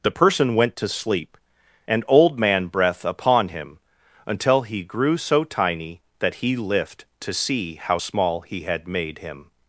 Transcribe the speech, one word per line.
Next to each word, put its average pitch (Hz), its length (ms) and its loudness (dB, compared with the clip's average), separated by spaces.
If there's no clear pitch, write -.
"The - 80 0
Person 147 460 2
went 117 220 2
to 104 100 -4
sleep 95 480 -4
and 113 200 0
Old 147 300 6
man 98 300 2
breath 90 380 0
upon 113 420 2
him 78 320 -12
until 131 360 2
he 104 220 -8
grew 139 340 -2
so 156 260 0
tiny 85 580 -4
that 92 160 -2
he 127 200 -2
lift 101 500 -4
to 95 120 -8
see 92 420 -4
how 87 240 -2
small 87 440 -2
he 92 220 -10
had 82 240 -6
made 85 320 -6
him. 76 320 -14